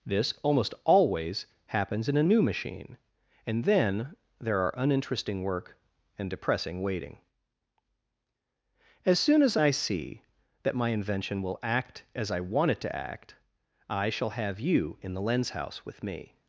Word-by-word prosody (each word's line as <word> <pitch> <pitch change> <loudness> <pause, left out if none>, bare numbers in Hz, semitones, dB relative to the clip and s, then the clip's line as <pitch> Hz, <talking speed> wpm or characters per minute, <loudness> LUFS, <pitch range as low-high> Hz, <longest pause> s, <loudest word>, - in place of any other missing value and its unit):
This 105 +4 +1
almost 145 -6 +3
always 80 +5 +4 0.2
happens 105 +3 -1
in 145 - +2
a 150 - +5
new 210 +7 +6
machine, 100 - -3 0.5
and 115 +1 -1
then 120 - +2 0.2
there 110 -5 0
are 90 - +1
uninteresting 130 -7 0
work 90 -2 -5 0.4
and 100 -2 -5
depressing 90 -1 -2
waiting. 95 -3 -4 1.9
As 180 -1 +6
soon 300 0 +6
as 265 -6 +5
I 150 -1 +6
see 100 - -2 0.4
that - - 0
my 120 -1 +1
invention 100 -2 -2
will 95 0 -5
act 120 +3 -2
as 110 -5 -4
I 90 - -1
want 90 - +2
it - - -3
to - - -4
act, - - -9 0.5
I 100 +2 0
shall 110 0 -2
have 105 -4 -4
you 170 +8 +1
in 95 -1 -7
the 95 - -5
lens 120 +3 0
house - - -8
with - - -14
me. - - -8
110 Hz, 155 wpm, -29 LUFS, 95-135 Hz, 1.9 s, new